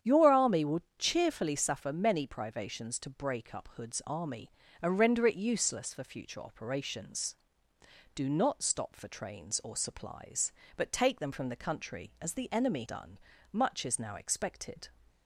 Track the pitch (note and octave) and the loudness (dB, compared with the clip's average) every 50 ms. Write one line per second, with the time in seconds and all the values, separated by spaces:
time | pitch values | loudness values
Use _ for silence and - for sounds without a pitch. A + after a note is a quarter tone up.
0 | _ A3 C4+ D#4+ E4 D4 C4+ C4 C4 B3 G3 D#3+ D3+ D3 D3+ E3+ _ _ _ _ | _ 6 8 10 10 10 10 8 8 6 6 4 4 2 0 0 _ _ _ _
1 | - - - E4 F4 D#4+ - - F#3+ D#3 D3 C#3+ - - C#3+ - - C#3+ C#3+ E3+ | -2 2 2 4 4 4 2 0 -2 -2 0 0 0 0 -2 -2 -4 -4 -2 2
2 | G3+ A3+ G3 D#3 C#3 - - - G#2+ A2 - A#2+ G2+ - - - A#2 A2+ A#2 - | 2 4 4 2 -2 -4 -6 -8 -8 -6 -6 -6 -6 -6 -8 -8 -8 -6 -6 -6
3 | - C#3+ C3 - C#3 C#3 B2+ A#2 - - - G2+ - - - - A#2 A#2 - - | -8 -10 -10 -4 -4 -2 -2 -2 -6 -8 -12 -12 -12 -12 -12 -12 -10 -8 -8 -8
4 | - - C#3+ E3 F3 D3+ B2 A2 - - _ _ _ - - - - F3 F#3 G3 | -6 -4 -4 -4 -4 -4 -6 -8 -12 -16 _ _ _ -20 -12 -2 0 0 4 6
5 | A3+ A#3 A#3+ A3+ A#3 A#3 - E3+ G3+ A#3 A#3+ F#3+ - - - - - - - - | 6 6 6 6 4 4 4 2 -2 0 0 2 0 0 -2 -4 -8 -10 -10 -10
6 | C3 - - - - - - - - - _ - A2 A2+ C3+ C#3+ C3+ - - A2+ | -12 -10 -12 -14 -12 -10 -12 -12 -12 -12 _ -10 -6 -4 -4 -4 -4 -4 -8 -8
7 | - - - - - - - _ _ _ _ _ _ _ _ _ - - - - | -10 -8 -8 -6 -6 -6 -6 _ _ _ _ _ _ _ _ _ -20 -20 -20 -20
8 | - - _ - C#3 C3+ D3 D#3+ A3 D4 - _ - - - - - - - - | -20 -12 _ -4 -2 0 2 4 4 2 2 _ -2 -2 -2 -2 -6 -8 -10 -16
9 | - G2+ - - - G2+ G#2 F#2+ D#2 F#2+ A2+ - - A#2 A2 - - - - - | -14 -14 -10 -10 -10 -10 -10 -12 -8 -6 -6 -6 -6 -6 -6 -6 -6 -6 -8 -10
10 | - - - - - - - - - - _ - - - - - - - - - | -12 -12 -12 -14 -16 -10 -4 -4 -4 -4 _ -14 -20 -18 -6 -6 -4 -4 0 2
11 | B3 C4+ B3+ - D3+ C#3 C3 - C3+ B2+ A#2+ - - E3+ D#3+ - - - - F2+ | 2 2 2 0 -6 -6 -4 -4 -4 -4 -4 -4 -4 -4 -4 -4 -6 -10 -10 -12
12 | F2+ - _ _ - - - C4+ B3 - - A3+ B3+ C4+ F3+ C3 A2+ - - - | -12 -14 _ _ -8 -6 -6 -6 -6 -2 0 2 2 2 0 0 -4 -6 -10 -12
13 | - E2 F#2+ - - - - - - _ - G#3 C4 - - - - C3 A2+ - | -12 -14 -20 -20 -20 -20 -20 -20 -20 _ 0 0 0 0 0 -6 -2 -2 -2 -2
14 | A#2 G#2+ G#2 - - - - - A3 F#3 - - - - - - - - - _ | -2 -6 -8 -10 -6 -6 -4 -2 -2 -4 -4 -8 -14 -14 -12 -14 -16 -20 -20 _
15 | - - _ _ _ | -20 -20 _ _ _